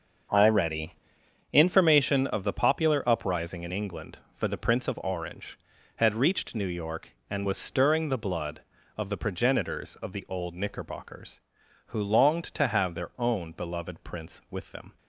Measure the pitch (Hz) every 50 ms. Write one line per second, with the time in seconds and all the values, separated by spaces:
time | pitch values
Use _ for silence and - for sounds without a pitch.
0 | _ _ _ _ _ _ - 101 104 110 110 104 85 82 80 80 78 78 - _
1 | _ _ _ _ _ _ _ _ _ _ - 139 165 180 - 196 175 160 151 147
2 | 131 - 143 135 135 - - 104 95 101 95 - - 123 139 - 160 156 151 143
3 | - 123 117 - - 98 90 82 85 85 - 87 85 85 90 101 104 98 85 80
4 | 78 82 - - _ _ _ _ - 98 95 - - - 117 127 - - 123 -
5 | - 95 95 85 82 78 - - - - - _ _ _ _ _ _ _ _ -
6 | 117 110 104 113 127 170 190 - - - - 110 101 92 87 87 82 80 80 80
7 | - - _ _ _ _ 104 98 101 101 95 - - - _ 131 135 147 156 160
8 | 160 151 135 117 104 98 90 82 76 73 71 - _ _ _ _ _ _ _ -
9 | 104 98 101 90 - 107 92 - 120 127 135 117 87 82 78 78 80 - - -
10 | - 98 92 101 90 - 95 92 87 87 85 90 98 101 - - 82 - 82 80
11 | - - - - - - - - _ _ _ _ _ _ _ _ _ _ - 110
12 | 101 101 104 113 131 147 165 170 170 - _ - 147 117 104 104 95 90 85 90
13 | 87 - _ - 123 123 117 95 85 80 80 - 87 85 87 87 85 90 85 -
14 | _ - - 85 80 82 - - _ _ 92 95 - - - - - 95 _ _
15 | _